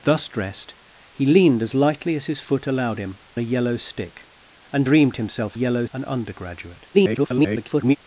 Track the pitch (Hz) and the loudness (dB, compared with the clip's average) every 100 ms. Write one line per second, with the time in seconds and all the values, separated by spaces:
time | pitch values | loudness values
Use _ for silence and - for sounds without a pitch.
0 | - 151 - - 95 - - - - - | 2 0 0 -6 -6 -8 -16 -20 -20 -20
1 | - - 139 175 175 117 110 135 147 147 | -20 0 4 6 4 4 0 0 0 0
2 | 170 156 143 143 - 135 - 131 123 107 | -4 -4 -4 -8 -4 -4 -2 -2 -2 -4
3 | 98 95 - - 117 123 120 117 - - | -8 -12 -10 -6 -2 -2 -2 -4 -6 -10
4 | 90 - - - - - - 139 131 151 | -10 -12 -20 -20 -20 -20 -6 -2 4 6
5 | 139 - 107 - 107 117 123 120 120 131 | 6 2 -6 -4 -6 -2 -2 0 -2 -6
6 | - 127 107 95 90 87 87 87 - 202 | -4 -4 -4 -8 -12 -12 -14 -18 0 4
7 | 185 110 143 127 151 110 - 147 123 139 | 4 2 0 2 2 0 0 0 2 2